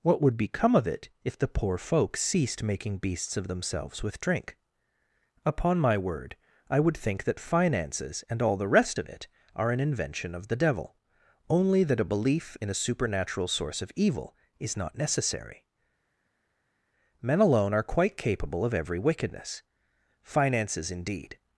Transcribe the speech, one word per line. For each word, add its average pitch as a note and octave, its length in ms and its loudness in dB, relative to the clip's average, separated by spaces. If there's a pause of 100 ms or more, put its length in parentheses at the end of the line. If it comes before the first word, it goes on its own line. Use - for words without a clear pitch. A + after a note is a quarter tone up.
What E3 180 4
would C3 160 6
become A3+ 380 4
of A#2+ 120 6
it - 220 -6 (140)
if - 140 -4
the C3+ 100 0
poor F#2 300 0
folk B2 400 0
ceased - 460 0
making G#2 340 -2
beasts F#2 400 -4
of F#2+ 100 -4
themselves F2 540 -6
with G#2+ 180 -4
drink? - 380 -2 (880)
Upon F3 340 2
my A#2+ 180 4
word, F#2 380 -6 (340)
I C3+ 100 4
would D#3+ 180 2
think G2 280 -2
that - 140 0
finances B2 880 0
and A2+ 140 -2
all G#2 160 2
the G2 100 -2
rest F#3 320 4
of - 120 -6
it - 180 -16 (280)
are A#2 160 0
an B2 100 0
invention F2+ 520 -4
of F2+ 140 -10
the D3 80 0
devil; C3+ 400 -2 (540)
only F#3+ 340 4
that C3 160 2
a G2+ 120 0
belief C3 500 0
in G#2 80 -4
a - 120 -4
supernatural G2 680 -2
source - 320 -4
of - 120 -10
evil D3+ 400 0 (240)
is - 200 -6
not F2 200 -6
necessary; - 680 -4 (1600)
men C#3 160 2
alone A2+ 340 6
are G#2+ 220 0
quite F3+ 220 2
capable F2+ 480 -2
of A#2+ 100 0
every E2+ 240 -2
wickedness. - 640 -4 (580)
Finances A2+ 680 0
indeed!" F2+ 480 -8 (180)